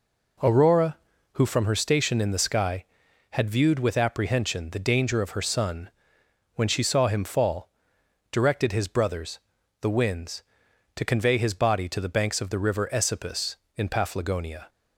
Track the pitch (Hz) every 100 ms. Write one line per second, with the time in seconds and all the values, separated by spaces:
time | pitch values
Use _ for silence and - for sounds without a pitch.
0 | _ _ _ _ 123 117 156 170 160 -
1 | _ _ _ - 131 123 104 107 - 151
2 | - 117 104 95 - 113 95 92 - _
3 | _ _ _ - 110 113 151 143 123 123
4 | 117 - 104 127 107 92 85 95 95 123
5 | 127 120 98 101 - - 98 82 90 _
6 | _ _ _ _ _ - 110 - 120 143
7 | 123 104 95 - 110 85 - _ _ _
8 | _ _ _ - 131 143 127 104 95 -
9 | 107 87 80 - _ _ _ _ 113 110
10 | 113 87 90 - _ _ _ _ _ -
11 | - 117 120 123 113 95 117 101 90 -
12 | 92 107 107 - 98 101 107 101 101 123
13 | - 104 - - - - _ - 101 117
14 | 95 98 90 90 82 78 - _ _